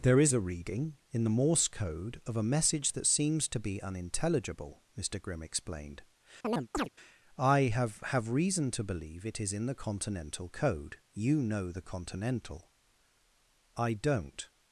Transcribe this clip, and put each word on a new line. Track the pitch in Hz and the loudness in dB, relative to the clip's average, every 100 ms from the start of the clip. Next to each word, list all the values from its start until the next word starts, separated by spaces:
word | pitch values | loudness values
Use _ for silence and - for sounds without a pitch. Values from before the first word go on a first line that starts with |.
"There | 127 127 | 8 8
is | 151 | 8
a | 127 | 4
reading, | 90 87 87 98 160 147 _ | 0 -4 -6 -4 -4 -6 _
in | 117 | 0
the | 113 | 4
Morse | 110 143 170 - | 4 4 4 2
code, | - 95 78 104 - | 0 -4 -4 -8 -8
of | - | -6
a | 113 | -2
message | 110 147 151 156 - | 0 2 2 2 -2
that | - | 0
seems | - - 147 156 - | 0 2 2 2 0
to | 120 | -2
be | 104 98 | -2 -4
unintelligible," | 95 92 87 - 165 156 95 82 73 - _ | -4 -6 -2 0 2 2 0 -8 -12 -14 _
Mister | - - 101 | -8 -6 -6
Grimm | - 85 | -6 -8
explained. | 80 - - 78 73 71 - _ _ - 220 220 120 294 185 - - - - - | -4 -6 -4 -8 -10 -14 -18 _ _ -8 -2 -2 -2 -2 -2 -6 -20 -20 -18 0
"I | 131 143 131 | 4 6 4
have | 117 120 104 - | 2 0 -2 -2
have | 131 110 | 0 2
reason | 127 185 175 135 | 2 2 2 0
to | - | -2
believe | 101 87 78 82 | -4 -4 -6 -8
it | 107 - | -8 -4
is | 101 | -4
in | 101 120 | -2 -4
the | 131 | -4
Continental | - 101 - 98 76 - 90 | -4 -4 -4 -4 -6 -8 -10
code. | - 147 80 73 - _ | 0 0 0 -6 -14 _
You | - 117 156 | -4 0 2
know | 117 104 90 | 2 -2 -4
the | 92 | -8
Continental | - 92 87 95 113 123 - 80 - _ _ _ _ _ _ _ _ _ _ - | -8 -10 -8 -4 -2 -2 -6 -14 -16 _ _ _ _ _ _ _ _ _ _ -2
I | 117 | 0
don't." | 110 147 127 69 - - _ _ | 2 2 2 -2 -12 -16 _ _